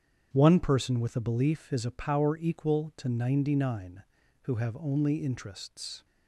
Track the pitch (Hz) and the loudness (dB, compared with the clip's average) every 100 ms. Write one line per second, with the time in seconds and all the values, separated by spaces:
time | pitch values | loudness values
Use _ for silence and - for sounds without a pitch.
0 | _ _ _ 135 151 180 - 131 - 123 | _ _ _ 6 8 8 4 0 2 -2
1 | 117 127 110 117 143 160 - 131 120 - | -2 -4 -2 0 0 -2 -4 -4 -4 -8
2 | - 147 147 156 165 160 151 151 156 - | -2 0 0 0 -4 -2 0 0 -2 -6
3 | 127 117 123 143 143 143 135 110 92 90 | -4 -2 0 0 2 0 0 -4 -8 -16
4 | - _ _ _ - 113 117 110 156 139 | -20 _ _ _ -4 -2 -2 -4 -2 0
5 | 147 156 147 120 101 95 - - - - | 0 0 -2 -6 -10 -16 -18 -14 -14 -14
6 | _ _ | _ _